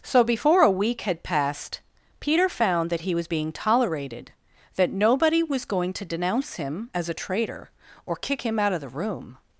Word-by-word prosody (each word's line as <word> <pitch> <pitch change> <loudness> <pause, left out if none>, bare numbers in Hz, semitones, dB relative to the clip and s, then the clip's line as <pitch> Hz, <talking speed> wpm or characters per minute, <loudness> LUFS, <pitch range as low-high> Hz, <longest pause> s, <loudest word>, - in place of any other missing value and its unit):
So 250 -2 +5
before 295 +10 +4
a - - +8
week 210 +5 -1
had 180 -5 -2
passed 145 -4 -2 0.4
Peter 335 +5 +3
found 175 - +1
that 170 -1 -2
he 180 +1 -2
was 170 -1 -2
being 160 -2 -2
tolerated, 160 - -1 0.4
that 185 -2 +2
nobody 270 +11 +4
was 275 -6 -3
going 185 -2 -2
to 200 - -6
denounce 185 - -2
him 165 - -6
as 175 -1 -3
a 165 - -4
traitor, 215 +4 -4 0.3
or - - -3
kick 280 -1 -3
him 225 -2 -1
out 205 -2 +2
of 165 - -3
the 135 - -10
room. 150 - -6
190 Hz, 190 wpm, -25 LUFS, 165-240 Hz, 0.4 s, a